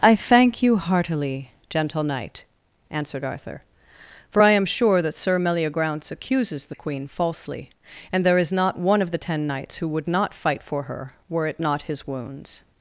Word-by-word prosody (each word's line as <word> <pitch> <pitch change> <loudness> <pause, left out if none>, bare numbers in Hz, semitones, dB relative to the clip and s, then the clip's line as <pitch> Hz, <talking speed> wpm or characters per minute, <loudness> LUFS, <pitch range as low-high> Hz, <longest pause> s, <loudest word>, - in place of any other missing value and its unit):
"I 225 +1 +10
thank 245 +2 +5
you 240 -2 +6
heartily, 160 -8 -1 0.2
gentle 155 -1 -1
Knight," 140 -5 -5 0.4
answered 145 -2 -5
Arthur, 135 - -8 0.7
"for 210 - +7
I 210 0 +9
am 200 -2 +5
sure 190 -1 +3
that 155 -1 -3
Sir 185 -1 +1
Meliagraunce 160 -3 -1
accuses 210 - -2
the - - -12
Queen 140 -2 -7
falsely, 165 +2 -4 0.4
and 185 0 +2
there 180 0 +6
is 180 +1 +1
not 185 0 +1
one 195 +3 +3
of 175 - -4
the 170 - -2
ten 155 -4 -3
Knights 140 -1 -4
who 165 - -4
would 155 -1 -4
not 185 +4 0
fight 155 -4 -1
for 145 -1 -5
her 130 -1 -10 0.2
were 165 -1 -1
it 155 - -5
not 150 -2 -1
his 150 -4 -6
wounds. 135 0 -6
160 Hz, 185 wpm, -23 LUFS, 145-185 Hz, 0.7 s, I